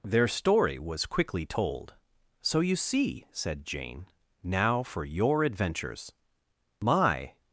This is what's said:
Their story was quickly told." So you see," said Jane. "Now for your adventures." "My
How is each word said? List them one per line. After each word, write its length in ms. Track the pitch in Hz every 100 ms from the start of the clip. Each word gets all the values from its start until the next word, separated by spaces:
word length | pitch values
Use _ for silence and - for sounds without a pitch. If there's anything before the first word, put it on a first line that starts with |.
Their 240 | 101 113 117
story 520 | - 190 214 90 65
was 260 | 80 78
quickly 400 | - - - 90
told." 480 | 78 - 90 65 - - _ _ _ _
So 180 | - 160
you 160 | 180
see," 520 | 185 - 262 262 - -
said 340 | - - 73
Jane. 420 | 71 71 64 64 92 _ _ _
"Now 400 | 90 95 107 120
for 240 | 127 -
your 380 | 73 80 120 151
adventures." 680 | 151 101 92 80 65 55 - _ _ _ _ _ _ _
"My 520 | 107 170 156 67 65 _ _